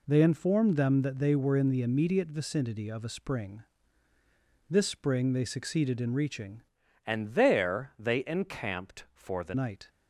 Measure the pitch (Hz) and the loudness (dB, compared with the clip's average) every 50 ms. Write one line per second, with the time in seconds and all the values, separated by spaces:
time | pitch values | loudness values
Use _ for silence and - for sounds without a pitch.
0 | _ 139 143 151 156 170 160 - - 180 196 214 226 214 170 143 139 135 135 135 | _ 4 6 6 6 6 4 2 0 0 2 4 4 4 4 2 4 4 4 2
1 | 131 139 135 131 143 143 147 143 131 139 139 139 139 135 131 127 120 120 123 139 | 2 0 -2 0 0 2 2 2 2 2 2 4 2 2 2 0 0 0 2 2
2 | 160 175 190 190 180 160 147 156 - - - 156 127 117 110 107 107 107 110 113 | 2 2 2 0 -2 -2 -6 -8 -8 -4 -2 -2 -2 -2 -4 -6 -6 -8 -8 -8
3 | 110 113 - - _ - 139 120 104 95 101 107 - _ _ _ _ _ _ _ | -8 -10 -10 -10 _ -4 -4 -4 -4 -8 -12 -16 -18 _ _ _ _ _ _ _
4 | _ _ _ _ _ _ _ _ _ _ _ _ _ _ 156 202 196 - - _ | _ _ _ _ _ _ _ _ _ _ _ _ _ _ 2 2 2 0 -6 _
5 | - 139 131 127 127 131 127 127 120 - - 127 - - - 165 147 127 123 113 | -2 0 0 2 2 0 0 0 -2 -4 -6 -8 -10 -4 0 0 0 0 0 -2
6 | 123 117 123 139 151 139 - - 107 98 104 113 _ _ _ _ _ _ _ _ | -2 -2 -2 -2 -2 -4 -4 -10 -12 -12 -14 -18 _ _ _ _ _ _ _ _
7 | _ - 113 110 107 104 113 185 254 277 - 107 92 90 92 113 135 - _ - | _ -4 -4 -4 -4 -2 2 4 4 6 6 4 2 2 0 -2 -4 -8 _ -6
8 | 104 120 117 131 - - 160 185 196 - - - - 104 92 90 95 - - - | -2 0 0 0 -2 -4 -4 -4 -4 -6 -8 -8 -6 -4 -4 -6 -8 -10 -18 -20
9 | - _ _ _ - - 95 90 87 82 113 131 131 120 98 - - - _ _ | -20 _ _ _ -10 -6 -6 -6 -4 -4 -4 -4 -4 -4 -8 -12 -18 -20 _ _
10 | _ | _